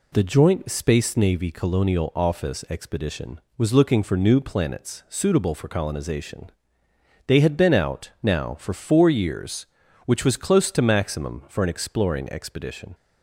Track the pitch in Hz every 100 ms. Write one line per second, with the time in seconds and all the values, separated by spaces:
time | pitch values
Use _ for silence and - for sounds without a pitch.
0 | _ 104 92 135 160 190 - - - 117
1 | - - 98 90 87 - 92 92 98 87
2 | 80 - 87 87 71 - - 82 - 78
3 | 76 - 58 - _ - 113 127 139 117
4 | 101 92 98 135 - 104 76 62 - -
5 | _ - 202 165 90 76 - 87 78 73
6 | 76 73 - - - _ _ _ _ _
7 | _ _ - 135 156 147 185 123 71 67
8 | - _ 101 82 64 - - 95 - 156
9 | 170 131 87 55 - - - _ _ _
10 | - 120 139 - - 190 - - 117 104
11 | 95 - 65 60 - - 92 - - 113
12 | 95 71 67 76 - 78 71 - - 87
13 | _ _